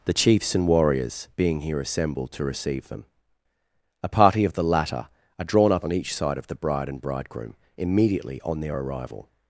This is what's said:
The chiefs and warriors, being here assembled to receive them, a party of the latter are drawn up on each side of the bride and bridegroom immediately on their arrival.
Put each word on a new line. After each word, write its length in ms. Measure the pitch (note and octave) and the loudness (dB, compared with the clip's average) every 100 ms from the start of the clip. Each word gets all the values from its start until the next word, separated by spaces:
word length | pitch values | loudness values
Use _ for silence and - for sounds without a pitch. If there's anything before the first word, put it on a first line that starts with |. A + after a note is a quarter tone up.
The 80 | - | 0
chiefs 420 | E2+ A#2 G#2+ - | 2 4 4 2
and 120 | F#2+ F2 | 0 4
warriors, 600 | E2 D#2 C2 A#1+ - - | 4 4 2 -4 -8 -12
being 260 | - F2 D#2 | -2 0 0
here 180 | D#2 D2 | -4 -6
assembled 520 | C2+ - D#2 B1+ B1+ | -4 -4 -4 -4 -8
to 120 | - | -6
receive 440 | C#2 C2+ D2+ C2+ - | -6 -4 -6 -8 -10
them, 180 | G#1+ - _ _ _ _ _ _ _ _ _ | -16 -16 _ _ _ _ _ _ _ _ _
a 80 | - | -4
party 340 | A2 G2 G#2 | 6 6 6
of 100 | G2 | -2
the 100 | F#2 | 0
latter 460 | E2 E2 D#2 B1 - _ _ - | 0 0 0 -6 -12 _ _ -12
are 80 | |
drawn 260 | E2 G#2+ G#2+ | 2 4 6
up 140 | F2+ | 4
on 120 | E2 | 0
each 200 | F2+ D#2 | -4 -4
side 260 | - D2+ C2 | -4 -2 -4
of 100 | - | -6
the 80 | C#2+ | -6
bride 320 | D#2 C#2+ C2+ | -2 -2 -4
and 120 | C2+ | -8
bridegroom 540 | C2+ C2+ C2 A#1+ A1+ - _ - | -6 -6 -6 -10 -12 -16 _ -6
immediately 640 | F2+ G2 A2 F#2+ - C2+ | 0 4 4 2 -4 -8
on 180 | - D#2 | -6 -4
their 180 | D#2 | -4
arrival. 560 | C#2+ C2+ C2+ B1 G1+ - _ | -4 -6 -6 -10 -14 -18 _